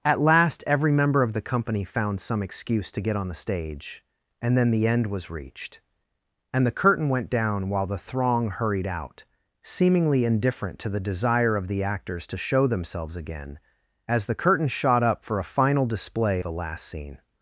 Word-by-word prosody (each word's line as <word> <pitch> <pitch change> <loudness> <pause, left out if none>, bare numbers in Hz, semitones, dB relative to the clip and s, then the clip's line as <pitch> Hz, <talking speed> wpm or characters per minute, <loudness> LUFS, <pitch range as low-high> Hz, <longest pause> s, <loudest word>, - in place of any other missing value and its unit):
At 150 -1 +3
last 160 +1 +5
every 145 +1 +3
member 145 -1 +4
of 120 -4 +1
the 110 - -3
company 110 -3 -2
found 105 -1 -3
some 110 +3 -1
excuse 100 +2 -3
to - - -5
get 110 0 -1
on 100 -2 -3
the 90 - -8
stage, 80 -6 -6 0.4
and 120 +1 +2
then 120 -1 +4
the 110 0 +2
end 115 0 +2
was 100 -4 -6
reached, 75 -5 -11 0.7
and 130 0 +2
the 120 - +2
curtain 175 +2 +4
went 130 -3 -1
down 105 -5 -1
while 100 -1 -1
the 100 0 -5
throng 120 0 0
hurried 100 -2 -2
out, 85 -8 -8 0.4
seemingly 165 -8 +3
indifferent 115 +2 -1
to 115 - -5
the 105 +1 -3
desire 115 +4 +1
of 100 -3 -3
the 100 0 -2
actors 95 -3 -5
to - - -5
show 130 +8 +2
themselves 85 -7 -3
again 75 -3 -10 0.5
as 115 -2 +2
the 115 - -2
curtain 180 -4 +3
shot 125 -1 +2
up 115 -2 +1
for 110 - -3
a 95 - -2
final 135 +5 +2
display 110 -3 -1
the 85 -2 -7
last 80 -1 -6
scene. 70 -4 -8
110 Hz, 190 wpm, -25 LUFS, 95-125 Hz, 0.7 s, last